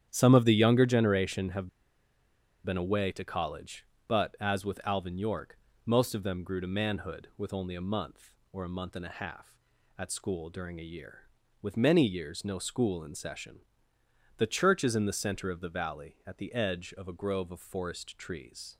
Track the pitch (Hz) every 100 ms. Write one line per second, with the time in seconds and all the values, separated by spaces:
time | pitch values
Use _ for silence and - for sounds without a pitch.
0 | _ - 127 127 117 107 110 123 127 120
1 | 110 98 92 - 95 92 92 _ _ _
2 | _ _ _ _ _ _ - 92 90 104
3 | 98 87 95 92 78 76 - - _ _
4 | - 110 90 - 101 101 101 95 - 98
5 | 90 90 110 87 71 - _ _ - 117
6 | 123 110 98 90 87 92 92 98 107 101
7 | 92 78 - - 101 98 90 87 92 104
8 | 76 - - _ _ 95 90 92 90 92
9 | 85 - 92 - - _ _ _ _ -
10 | 92 - - 90 82 92 90 85 82 82
11 | 58 - _ _ _ _ 104 113 127 180
12 | 117 90 76 82 104 92 - - 117 87
13 | 76 - - - - - _ _ _ _
14 | _ _ _ - 110 - 185 185 131 110
15 | 101 - 104 95 95 87 90 90 82 73
16 | 73 _ - - 98 120 101 90 87 -
17 | 92 87 101 98 87 87 - 95 87 82
18 | - - - 82 60 - -